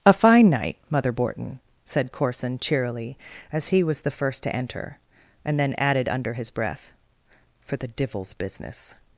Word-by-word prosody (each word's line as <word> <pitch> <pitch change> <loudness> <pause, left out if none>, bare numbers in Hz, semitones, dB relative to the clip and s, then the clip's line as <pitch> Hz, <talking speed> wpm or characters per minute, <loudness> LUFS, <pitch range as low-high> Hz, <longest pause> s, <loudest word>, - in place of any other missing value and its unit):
"A 200 - +11
fine 225 +2 +9
night, 135 -10 -1
Mother 135 -4 +1
Borton," 125 +2 -4 0.2
said 130 -4 -1
Corson 125 0 -2
cheerily, 120 -3 -2 0.3
as 155 -1 +4
he 190 -1 +4
was 155 -3 +1
the 145 - -1
first 135 -1 -3
to - - -2
enter, 125 -2 -7 0.5
and 150 -1 -1
then 140 -2 +1
added 140 -2 +2
under 125 -2 -3
his 120 -2 -1
breath," - - -6 0.7
for - - -5
the 130 - -8
divil's 110 -5 -5
business." 95 -3 -8
130 Hz, 165 wpm, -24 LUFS, 125-150 Hz, 0.7 s, A